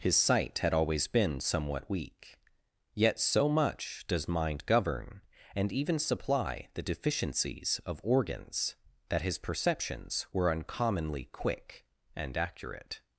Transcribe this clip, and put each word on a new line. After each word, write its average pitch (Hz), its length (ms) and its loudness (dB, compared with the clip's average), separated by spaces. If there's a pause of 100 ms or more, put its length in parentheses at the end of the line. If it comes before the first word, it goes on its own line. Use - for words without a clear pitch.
His 90 160 2
sight - 460 2
had 82 100 4
always 78 320 4
been 87 340 2
somewhat 71 480 -2
weak, - 520 -6 (560)
yet 107 240 2
so - 280 2
much - 600 0
does 80 200 0
mind 80 380 0
govern 82 560 2 (340)
and 98 160 2
even 147 280 0
supply 117 760 -2
the - 80 -4
deficiencies - 1040 -2
of 82 180 -4
organs 98 760 0 (320)
that 85 120 2
his 90 160 -2
perceptions - 960 -4
were 90 180 4
uncommonly 80 760 -2
quick - 580 -6 (320)
and 71 220 -4
accurate. - 640 -6 (160)